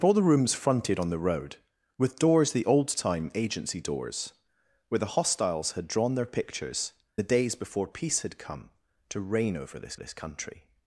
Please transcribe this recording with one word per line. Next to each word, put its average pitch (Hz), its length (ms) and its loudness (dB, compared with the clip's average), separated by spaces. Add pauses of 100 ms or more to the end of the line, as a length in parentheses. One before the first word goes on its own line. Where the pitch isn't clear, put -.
All 190 100 8
the 208 100 6
rooms 143 320 6
fronted 113 440 2
on 85 120 0
the 85 80 -2
road 80 380 -2 (400)
with 127 220 0
doors 160 340 6
the 123 120 2
old 139 220 6
time - 480 -2
agency 101 460 -4
doors, 64 520 -6 (540)
where 113 120 0
the 107 60 2 (120)
hostiles 90 560 0
had 82 160 -8
drawn 120 260 0
their 123 100 -2
pictures - 680 -6 (220)
the 107 60 -4
days 123 320 2
before 98 320 -4
peace - 360 -4
had - 160 -8
come - 320 -12 (400)
to 104 100 -6
reign 104 340 0
over 69 240 -8
this - 180 -12
this - 180 -14
country. - 500 -12 (240)